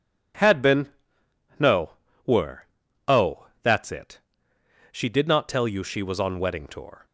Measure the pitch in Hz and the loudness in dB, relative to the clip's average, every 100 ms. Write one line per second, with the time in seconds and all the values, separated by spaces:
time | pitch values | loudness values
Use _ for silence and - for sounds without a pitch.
0 | _ _ _ - 208 165 135 135 - _ | _ _ _ 0 2 4 4 2 -2 _
1 | _ _ _ _ _ _ 143 95 80 _ | _ _ _ _ _ _ 2 2 -2 _
2 | _ _ - 113 73 65 _ _ _ _ | _ _ 0 0 0 -12 _ _ _ _
3 | - 131 87 69 _ _ 120 107 - 73 | 0 2 2 -4 _ _ 0 0 -2 -14
4 | - - _ _ _ _ _ _ _ - | -16 -20 _ _ _ _ _ _ _ -8
5 | 131 123 151 151 - 131 117 98 92 107 | -2 -2 0 0 0 -4 -2 -4 -6 -8
6 | 95 92 95 90 92 85 73 - 65 - | -6 -4 -4 -2 -4 -6 -12 -18 -18 -20
7 | _ | _